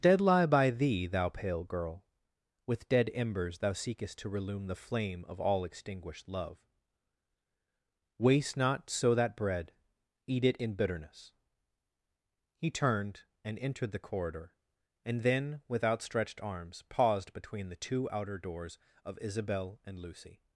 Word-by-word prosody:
"Dead 185 +2 +9
lie 180 -3 +7
by 140 -3 +7
thee, 120 -7 +2
thou 90 0 +1
pale 85 -4 -4
girl; 85 +1 -6 0.6
with 120 -2 -3
dead 120 -4 +5
embers 95 -8 -2
thou 100 - +2
seekest 105 +2 -5
to 105 - -7
relume 100 0 -4
the 95 -1 -5
flame 95 -4 -4
of 95 0 -12
all 100 -2 +2
extinguished 95 +1 -10
love! - - -7 1.5
Waste 130 +5 +5
not 130 +1 +2
so 120 -2 +5
that 120 -3 +2
bread; 90 -5 -2 0.5
eat 130 -1 -1
it 130 -1 +5
in 115 -3 -3
bitterness!" 90 -5 -4 1.2
He 165 0 -1
turned, 105 -8 0 0.2
and 110 0 -6
entered 130 -3 -3
the - - -5
corridor, 85 -3 -6 0.5
and 120 0 -2
then, 135 +4 +2
with 120 -2 -2
outstretched 115 -1 0
arms, 90 -4 -8
paused 100 -4 +3
between 100 -4 -9
the 90 - -11
two 130 +6 -2
outer 100 -2 -5
doors 85 -2 -9 0.3
of - - -10
Isabel 105 -2 -4
and 95 -2 -12
Lucy. 85 -2 -15
105 Hz, 145 wpm, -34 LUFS, 95-125 Hz, 1.5 s, Dead